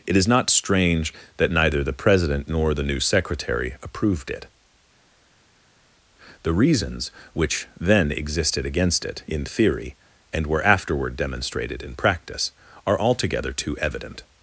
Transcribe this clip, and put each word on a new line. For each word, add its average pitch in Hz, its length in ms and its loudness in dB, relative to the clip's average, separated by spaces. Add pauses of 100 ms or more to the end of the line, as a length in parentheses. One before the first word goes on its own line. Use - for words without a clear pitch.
It 98 100 0
is 95 100 0
not 120 220 2
strange 85 640 2 (240)
that 82 140 2
neither 78 320 2
the 69 100 -4
President 78 560 2
nor 80 240 0
the 71 100 -2
new 71 160 -2
Secretary 62 840 -2
approved - 460 -2
it. - 180 -10 (2000)
The 82 100 0
reasons 92 580 2 (220)
which - 340 -2 (120)
then 87 320 4
existed 76 540 -2
against 85 400 0
it - 220 -8
in 73 180 -4
theory, 67 520 0 (340)
and 80 160 -2
were 78 180 0
afterward 71 520 2
demonstrated 62 680 -6
in 64 120 -12
practice, - 560 -2 (340)
are 101 140 2
altogether 87 520 0
too - 280 -4
evident. - 440 -6 (200)